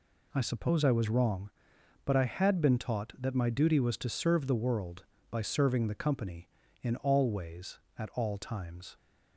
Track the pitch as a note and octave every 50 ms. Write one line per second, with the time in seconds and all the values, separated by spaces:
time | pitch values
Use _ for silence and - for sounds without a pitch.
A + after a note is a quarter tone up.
0 | _ _ _ _ _ _ - C#3 B2+ - B2 - - - E3+ D#3+ C#3+ C3+ A#2+ A#2
1 | A2+ G#2 A2 B2 B2 A2+ G2 F2+ G2 G#2 _ _ _ _ _ _ _ _ _ _
2 | _ - C3 C3+ C3 A#2 - - F#3+ G3+ G3 F3 D3+ C#3 B2+ A#2+ - - A2+ G#2
3 | G2+ - - - B2 C3 B2 B2+ B2 A#2+ A#2 B2+ D3+ E3 D#3 C#3+ B2 A#2+ A#2 -
4 | - A#2+ - - - E3+ E3+ E3 C#3 C3 C3 A2 A2+ B2+ A#2+ G#2+ F#2 F2 E2+ F2+
5 | - _ _ _ _ _ - A2+ G#2+ - - - C#3 C3+ B2 B2 A2+ G#2+ G#2 _
6 | - D3+ C#3+ - A2+ F#2 E2+ E2+ - _ _ _ _ _ _ _ - A#2+ A2+ -
7 | - C#3 C#3 C#3 C3+ A#2+ G#2 G2 E2+ E2 E2 F2 F2+ - - - _ _ _ -
8 | A2 - - - A#2 G#2+ G#2 G2+ - - A2+ G2+ F2+ E2+ E2+ F2 F2 - - _
9 | _ _ _ _ _ _ _